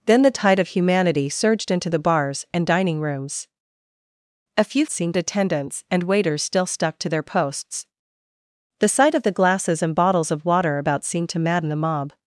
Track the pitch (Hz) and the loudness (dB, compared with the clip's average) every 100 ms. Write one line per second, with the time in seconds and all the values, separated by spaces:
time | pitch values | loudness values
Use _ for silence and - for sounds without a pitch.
0 | - 233 269 - 202 190 175 196 180 185 | 4 6 6 4 2 2 2 0 2 2
1 | 180 151 139 - 220 220 - 180 175 165 | 2 0 -2 0 0 0 0 -2 0 0
2 | 160 165 139 139 - 175 165 175 190 156 | 2 0 0 -6 -6 -2 0 0 0 -2
3 | 151 139 139 - - _ _ _ _ _ | -4 -6 -8 -10 -12 _ _ _ _ _
4 | _ _ _ _ _ - 208 269 311 - | _ _ _ _ _ -2 0 0 -2 -2
5 | 170 180 170 208 190 156 143 - _ 180 | -2 -2 -2 -2 0 -2 -4 -12 _ -2
6 | 175 202 180 151 - 190 180 - 165 - | 0 0 0 -2 -2 -2 -2 -2 -4 -4
7 | 170 156 - 190 143 143 - - - _ | -4 -4 -2 -2 -2 -6 -12 -14 -14 _
8 | _ _ _ _ _ _ _ _ 208 - | _ _ _ _ _ _ _ _ 0 4
9 | 285 311 214 185 185 190 - 160 165 160 | 4 4 0 2 2 2 -2 0 0 2
10 | 180 185 156 151 175 175 175 143 147 147 | 2 2 0 -2 0 2 2 -2 -2 -2
11 | - 170 170 170 165 175 156 151 160 156 | -4 -6 -4 -2 0 0 -2 -2 -2 -2
12 | 139 _ _ | -6 _ _